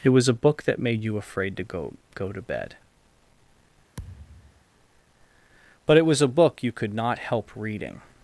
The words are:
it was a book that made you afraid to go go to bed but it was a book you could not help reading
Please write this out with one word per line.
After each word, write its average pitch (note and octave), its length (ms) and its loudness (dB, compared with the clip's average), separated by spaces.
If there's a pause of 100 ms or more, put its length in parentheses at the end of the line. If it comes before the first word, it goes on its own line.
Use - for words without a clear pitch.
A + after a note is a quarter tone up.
it C3+ 60 6
was B2+ 180 6
a B2+ 60 4
book D3 320 2
that - 160 -2
made A#2 220 -2
you A2 140 -4
afraid G2 400 -6
to F#2 60 -6
go E2+ 300 -8 (240)
go F#2+ 140 -6
to F#2+ 100 -10
bed A1 320 -8 (3250)
but D3+ 100 8
it E3 80 8
was D3 160 4
a D3 60 6
book D3+ 340 4
you B2 100 -2
could G#2+ 220 -6
not A2+ 260 -2
help - 280 -4 (100)
reading G#2+ 440 -10 (240)